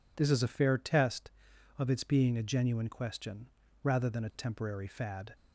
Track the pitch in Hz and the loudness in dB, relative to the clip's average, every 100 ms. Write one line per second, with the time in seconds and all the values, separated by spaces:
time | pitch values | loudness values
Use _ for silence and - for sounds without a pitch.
0 | _ - 143 135 123 - 139 131 - 156 | _ 0 2 4 2 2 2 2 2 2
1 | 127 - - - - - - - 131 131 | 2 -2 -14 -20 -20 -20 -20 -6 -2 -2
2 | - 139 127 117 107 131 123 117 113 - | 2 4 4 2 0 0 2 0 -2 -4
3 | 120 - 110 101 123 _ _ _ 139 127 | -8 -8 -12 -12 -16 _ _ _ 0 2
4 | 120 113 110 - 120 110 110 101 98 - | 0 -2 -6 -4 -6 -4 -4 -4 -8 -6
5 | 113 98 110 - _ | -6 -6 -10 -16 _